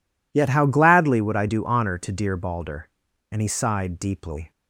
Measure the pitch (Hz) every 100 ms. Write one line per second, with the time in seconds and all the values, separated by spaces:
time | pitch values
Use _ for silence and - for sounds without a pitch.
0 | _ _ _ 139 135 143 143 139 160 175
1 | 151 120 104 110 104 107 98 120 107 90
2 | - 95 101 92 92 85 80 73 - _
3 | _ _ _ 110 107 - 120 101 95 85
4 | 98 95 85 76 80 _